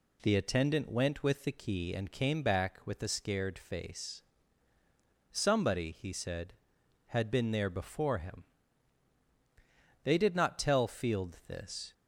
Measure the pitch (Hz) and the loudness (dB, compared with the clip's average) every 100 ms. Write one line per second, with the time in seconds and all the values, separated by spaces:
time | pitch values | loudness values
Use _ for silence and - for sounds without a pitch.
0 | _ _ 110 101 - 127 143 151 - 110 | _ _ 4 4 4 2 2 2 0 0
1 | 135 147 143 139 - - - 92 87 92 | 0 2 0 0 -2 -4 -4 -2 -2 -4
2 | 98 - 135 156 127 95 92 - - 104 | -6 -2 0 2 2 2 0 -4 -10 -6
3 | 110 - - 98 95 90 - 87 - - | -4 -4 -2 -2 -2 -6 -8 -8 -6 -10
4 | - - _ _ _ _ _ _ _ _ | -12 -12 _ _ _ _ _ _ _ _
5 | _ _ _ - 196 220 143 90 80 - | _ _ _ 0 2 4 2 0 -4 -6
6 | 98 92 - 85 87 - _ _ _ _ | -8 -6 -6 -6 -8 -14 _ _ _ _
7 | _ 120 113 127 117 110 101 90 - - | _ -2 0 0 2 2 0 -2 -8 -4
8 | 151 107 87 90 - _ _ _ _ _ | 0 0 -4 -12 -20 _ _ _ _ _
9 | _ _ _ _ _ _ _ _ _ _ | _ _ _ _ _ _ _ _ _ _
10 | 139 170 208 180 160 - 147 139 117 - | 2 4 4 4 0 2 2 4 2 0
11 | 123 104 90 82 - 85 - - - _ | 0 0 -2 -8 -10 -10 -8 -10 -12 _